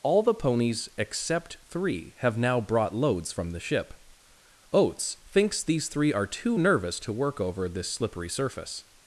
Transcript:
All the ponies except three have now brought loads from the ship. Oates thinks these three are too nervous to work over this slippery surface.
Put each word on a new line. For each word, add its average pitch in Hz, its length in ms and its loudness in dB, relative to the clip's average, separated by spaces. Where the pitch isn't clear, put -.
All 180 200 4
the 226 100 4
ponies 120 640 0
except - 680 -4
three 151 520 -4
have 117 200 2
now 123 220 2
brought 107 360 2
loads 104 360 0
from 85 200 -4
the 85 100 -8
ship. - 340 -2
Oates - 440 2
thinks 208 360 2
these 160 260 0
three 147 240 2
are 101 140 2
too 233 320 -2
nervous 160 440 2
to - 120 -6
work 135 280 -2
over 92 280 -2
this 90 240 -6
slippery 87 380 -4
surface. - 540 -6